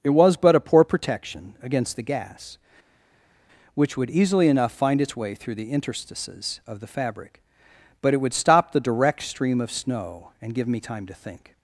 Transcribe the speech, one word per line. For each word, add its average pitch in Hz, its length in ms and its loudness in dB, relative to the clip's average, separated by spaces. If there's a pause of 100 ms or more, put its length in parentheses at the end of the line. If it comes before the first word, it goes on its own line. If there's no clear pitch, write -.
It 143 60 0
was 170 260 6
but 170 200 6
a 151 40 4
poor 160 240 6
protection - 760 -4
against 127 340 -4
the 127 60 -10
gas, 113 560 -10 (1160)
which 147 240 0
would 127 120 -4
easily 180 380 2
enough 131 240 2
find 139 300 0
its 139 140 -4
way 104 180 -6
through 113 220 -10
the 110 160 -10
interstices - 960 -8
of 107 120 -12
the 107 80 -14
fabric; - 540 -10 (600)
but 139 120 4
it 139 80 0
would 127 120 -2
stop 165 380 4
the 147 80 0
direct 127 440 0
stream 127 360 -2
of 120 120 -6
snow 90 580 -8 (100)
and 113 140 -10
give 120 140 -4
me 120 120 -2
time 104 280 -10
to 92 60 -14
think. - 500 -16